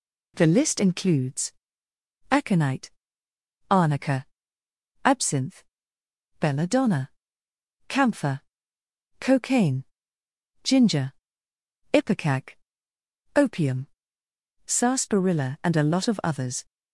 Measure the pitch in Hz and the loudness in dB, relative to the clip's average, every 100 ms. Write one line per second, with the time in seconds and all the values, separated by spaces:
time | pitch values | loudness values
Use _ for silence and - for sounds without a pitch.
0 | _ _ _ - 160 185 311 - 202 175 | _ _ _ 0 2 4 0 0 0 0
1 | 190 147 127 - - _ _ _ _ _ | 0 0 -2 -8 -12 _ _ _ _ _
2 | _ _ - 285 - 175 143 135 - _ | _ _ -2 -2 0 0 0 -4 -12 _
3 | _ _ _ _ _ _ _ 196 160 143 | _ _ _ _ _ _ _ 2 2 0
4 | - 135 - _ _ _ _ _ _ _ | -2 -6 -6 _ _ _ _ _ _ _
5 | 247 269 - 143 139 - _ _ _ _ | 0 0 0 -4 -4 -12 _ _ _ _
6 | _ _ _ _ 156 139 175 254 262 147 | _ _ _ _ -4 -2 0 0 2 0
7 | 131 _ _ _ _ _ _ _ _ 262 | -4 _ _ _ _ _ _ _ _ 0
8 | 262 - 143 135 _ _ _ _ _ _ | 0 0 -4 -6 _ _ _ _ _ _
9 | _ _ - 262 - 262 170 131 - _ | _ _ 0 0 2 0 2 -2 -8 _
10 | _ _ _ _ _ _ - 262 226 147 | _ _ _ _ _ _ 0 4 4 2
11 | 135 _ _ _ _ _ _ _ _ - | -4 _ _ _ _ _ _ _ _ 0
12 | - 190 151 131 - - _ _ _ _ | 0 -2 0 -2 -6 -20 _ _ _ _
13 | _ _ _ - 285 - 143 131 135 _ | _ _ _ 0 0 0 -2 -2 -10 _
14 | _ _ _ _ _ _ - - 240 262 | _ _ _ _ _ _ -6 -2 0 -2
15 | - 202 185 165 131 147 175 156 151 175 | -2 0 0 0 -2 -4 0 0 2 0
16 | 214 202 170 139 127 123 - _ _ | -2 -4 -4 -4 -8 -10 -14 _ _